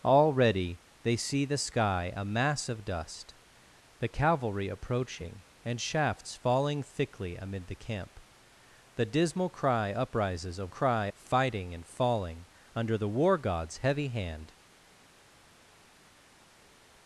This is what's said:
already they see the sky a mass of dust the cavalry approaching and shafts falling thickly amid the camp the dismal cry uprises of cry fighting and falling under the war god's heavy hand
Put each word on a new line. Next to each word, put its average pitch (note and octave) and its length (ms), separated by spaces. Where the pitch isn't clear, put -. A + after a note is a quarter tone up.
already A#2+ 760
they A#2+ 120
see C#3 300
the C#3 120
sky F#2 580
a G2+ 100
mass B2 440
of A2 140
dust - 520
the A#2+ 80
cavalry A#2+ 600
approaching G2 760
and A#2 160
shafts - 560
falling C#3+ 460
thickly G2+ 540
amid F#2+ 320
the G2 80
camp - 440
the A#2+ 100
dismal E3 440
cry A#2 400
uprises F#2+ 680
of F#2+ 160
cry A2+ 460
fighting A2+ 600
and E2 120
falling F#2+ 600
under A2+ 220
the G#2 100
war D#3 300
god's F2 400
heavy C#3+ 320
hand E2+ 440